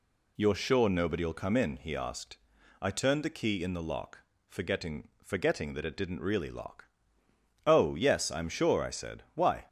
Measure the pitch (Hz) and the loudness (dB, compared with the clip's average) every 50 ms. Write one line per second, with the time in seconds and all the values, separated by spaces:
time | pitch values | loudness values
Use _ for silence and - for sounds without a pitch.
0 | _ _ _ _ _ _ _ - 104 104 98 - - - 131 127 117 101 92 87 | _ _ _ _ _ _ _ 2 4 4 4 2 2 2 4 4 6 4 4 2
1 | 87 82 78 82 85 82 80 - - 95 107 131 117 78 67 67 - 80 73 65 | 2 0 0 0 -2 -2 -4 -4 -2 0 2 2 2 0 -4 -6 -6 -4 -4 -4
2 | 64 62 - - - _ - _ _ _ _ _ _ - - _ - 98 101 - | -4 -4 -6 -10 -14 _ -18 _ _ _ _ _ _ -20 -12 _ -4 -4 -2 0
3 | - 135 143 151 151 156 - - - 110 101 90 82 92 90 85 82 78 73 58 | 2 2 2 2 -2 -6 -6 -2 -2 0 0 0 -2 -2 -2 -4 -4 -4 -4 -4
4 | 50 - - - _ _ _ _ _ _ - - 92 90 98 - - 85 76 - | -6 -10 -16 -20 _ _ _ _ _ _ -8 -8 -2 -2 -2 -2 -2 -6 -8 -8
5 | - - _ _ _ - 104 90 - 151 165 - 85 73 69 73 76 80 73 - | -10 -14 _ _ _ -6 -4 0 0 0 0 0 -6 -6 -6 -6 -6 -6 -4 -4
6 | 98 87 90 71 - 95 107 98 78 65 62 60 52 - - - - _ _ _ | -6 -6 -4 -4 -2 -2 -2 -2 -2 -4 -8 -10 -12 -12 -14 -18 -20 _ _ _
7 | _ _ _ _ _ _ _ _ _ _ _ _ _ 151 160 147 98 76 71 80 | _ _ _ _ _ _ _ _ _ _ _ _ _ 6 6 6 6 4 0 2
8 | 117 139 104 - - - 65 78 85 82 - - 160 165 120 82 65 64 - - | 4 4 4 4 0 -4 -4 -4 -4 -4 -2 2 2 4 4 2 0 -2 -6 -8
9 | - 57 57 - - _ _ 156 180 147 76 57 - _ | -10 -10 -12 -12 -16 _ _ 2 2 2 2 0 -8 _